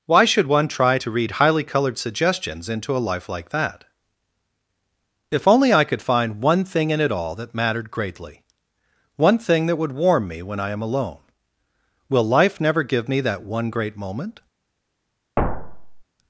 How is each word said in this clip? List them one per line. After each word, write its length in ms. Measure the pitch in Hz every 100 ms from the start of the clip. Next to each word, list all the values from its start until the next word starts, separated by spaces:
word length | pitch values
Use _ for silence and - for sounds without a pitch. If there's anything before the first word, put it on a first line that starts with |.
Why 200 | - 170
should 220 | 226 - 143
one 220 | 147 151
try 300 | - 127
to 160 | 131 123
read 200 | 113 110
highly 320 | - 147 160
colored 340 | - 139 139 110
suggestions 720 | 117 107 165 180 - 80 90
into 260 | 113 104
a 100 | 131
life 240 | 110 90 -
like 220 | 90 82
that? 360 | 156 135 - - _ _ _ _ _ _ _ _ _ _ _ _ _ _
If 160 | 147 -
only 260 | 240 269
I 120 | 180
could 180 | 147 117
find 400 | - 120 117 104
one 220 | 131 175
thing 260 | 190 165 156
in 100 | 156
it 100 | 147
all 240 | 95 82 87
that 180 | 117
mattered 360 | 113 113 113 110
greatly, 520 | - 101 87 82 71 _ _ _ _ _ _ _ -
one 220 | 160 226
thing 280 | 226 160 165
that 100 | 160
would 160 | 156
warm 340 | 131 180 156 95
me 160 | 82
when 160 | 92 101
I 120 | 101
am 100 | 104
alone! 380 | 110 135 107 71 _ _ _ _ _ _ _ _ _
Will 160 | 131
life 360 | 110 131 190 -
never 220 | 156 160
give 260 | 127 123 113
me 120 | 135
that 220 | 127 95
one 280 | 85 113 117
great 260 | 117 107 104
moment?" 440 | 98 104 196 - _ _ _ _ _ _ _ _ _ - - - - - - - - _